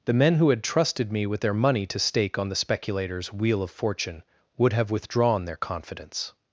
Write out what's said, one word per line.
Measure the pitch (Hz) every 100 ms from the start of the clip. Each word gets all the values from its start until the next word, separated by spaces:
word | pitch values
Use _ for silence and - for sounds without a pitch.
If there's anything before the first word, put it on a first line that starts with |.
The | -
men | 120 147
who | 165 160
had | 117
trusted | - 160 160 - 107
me | 107 101
with | 104
their | 107
money | 104 131 120 98
to | 98
stake | - 120 101 -
on | 98
the |
speculator's | 95 - 110 - 98 95 90 90
wheel | 101 110 104
of | 92
fortune | - 110 98 - 82 _ _ _ -
would | 120
have | 107 107
withdrawn | 107 - 120 120 104
their | 87 80
confidence. | - 87 - 92 76 - - _ _